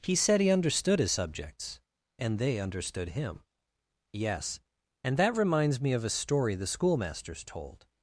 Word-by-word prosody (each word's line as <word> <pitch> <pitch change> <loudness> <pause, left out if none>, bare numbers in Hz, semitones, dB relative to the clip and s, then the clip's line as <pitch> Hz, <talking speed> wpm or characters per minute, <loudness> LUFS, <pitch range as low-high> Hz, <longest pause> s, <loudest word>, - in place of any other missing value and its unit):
"He 185 - 0
said 210 +3 +5
he 195 - +5
understood 185 +2 +3
his - - +2
subjects 75 -4 -4 0.4
and 110 -2 -2
they 130 -3 0
understood 90 -2 -5
him." - - -6 0.7
"Yes, 105 0 -4 0.4
and 130 0 -1
that 215 +6 +4
reminds 155 - +2
me 140 -2 0
of 120 -2 -1
a 110 - -2
story 130 -8 +1
the 95 +1 -6
schoolmasters 110 - -2
told. - - -14
130 Hz, 155 wpm, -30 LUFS, -, 0.7 s, said